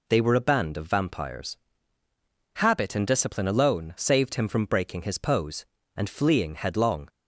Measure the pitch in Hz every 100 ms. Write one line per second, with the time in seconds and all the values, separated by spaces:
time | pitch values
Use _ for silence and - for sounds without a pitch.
0 | _ 113 117 123 120 139 80 76 82 101
1 | 92 - 69 62 - - _ _ _ _
2 | _ _ _ _ _ - 220 226 101 107
3 | 101 131 123 - 95 107 143 92 80 -
4 | - 135 131 - 110 117 107 101 92 90
5 | 101 92 - 127 76 - - _ _ -
6 | 104 - 147 143 80 73 98 95 113 82
7 | 71 _